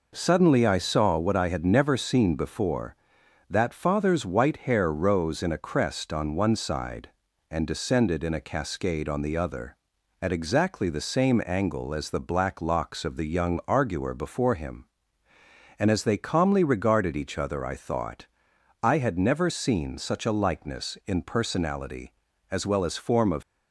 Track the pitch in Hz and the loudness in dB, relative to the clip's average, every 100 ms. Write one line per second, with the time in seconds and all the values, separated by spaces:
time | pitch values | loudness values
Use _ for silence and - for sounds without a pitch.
0 | _ - - 175 180 127 117 92 - 139 | _ -6 2 6 8 8 6 2 2 2
1 | 104 82 87 95 90 87 85 113 147 127 | 4 2 0 0 0 0 4 4 4 0
2 | - 131 98 71 73 - 95 67 60 - | 0 2 4 2 -4 -2 -2 -2 -6 -14
3 | _ _ _ _ _ 98 120 - 175 208 | _ _ _ _ _ 0 0 0 0 2
4 | 196 170 101 95 139 151 - 113 85 76 | 2 0 2 2 2 0 0 2 2 2
5 | 95 98 80 78 90 78 - 147 87 - | 2 2 2 -2 -2 -4 -4 -2 -2 -4
6 | - 78 76 78 107 110 - 71 62 58 | -6 -4 -2 0 2 2 0 -4 -4 -10
7 | - _ _ _ _ 80 78 78 - 127 | -16 _ _ _ _ -4 -2 -4 0 2
8 | 107 80 82 78 - 80 73 - 95 80 | 2 0 -2 -6 -6 -8 -6 -6 -4 -2
9 | 73 73 73 82 85 65 62 _ _ _ | -4 -2 -2 -2 -4 -6 -12 _ _ _
10 | _ _ 95 87 80 127 180 - 92 73 | _ _ -4 -2 0 0 0 -2 -4 -2
11 | - 131 131 117 - 90 95 67 64 78 | -4 0 2 2 2 -2 -2 -4 -6 -6
12 | - 80 65 87 95 - 82 85 - - | -4 -8 -2 0 0 -2 -2 0 -2 -6
13 | 80 65 78 87 87 85 - 120 131 82 | -8 -6 -4 0 0 -2 0 0 0 -4
14 | 67 64 78 - 123 92 71 62 - _ | -6 -6 -8 -2 -2 -2 -6 -12 -20 _
15 | _ _ _ _ _ - - _ 104 107 | _ _ _ _ _ -20 -20 _ 2 2
16 | - 104 - 156 190 202 160 110 110 110 | 2 -2 0 2 4 4 4 2 4 2
17 | 90 73 69 - 71 73 65 67 - 65 | 2 -4 -6 -6 -4 -4 -6 -8 -6 -6
18 | 57 - - _ _ _ _ _ 113 151 | -6 -12 -20 _ _ _ _ _ 2 2
19 | 120 87 101 151 175 - - 98 67 65 | 0 2 0 2 -2 -2 -2 -2 -2 -8
20 | - 101 117 104 101 78 76 64 - - | -6 -4 -2 0 0 -2 -8 -8 -10 -10
21 | - 87 - 120 113 92 80 71 67 64 | -4 -4 -2 -4 -2 -2 -2 -4 -8 -12
22 | 64 _ _ _ _ 92 98 101 85 - | -14 _ _ _ _ -6 0 0 0 -4
23 | - 117 107 76 - _ _ | 0 2 2 -2 -8 _ _